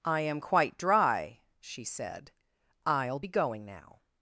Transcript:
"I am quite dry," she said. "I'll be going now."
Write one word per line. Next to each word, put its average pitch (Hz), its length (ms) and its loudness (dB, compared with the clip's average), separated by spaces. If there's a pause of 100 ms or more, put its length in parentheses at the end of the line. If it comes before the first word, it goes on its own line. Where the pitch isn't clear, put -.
"I 160 160 0
am 151 200 -2
quite 160 380 2
dry," 131 640 2 (180)
she - 240 -12
said. 101 480 -10 (540)
"I'll 135 340 0
be 147 80 -8
going 131 400 -2
now." 92 320 -18 (240)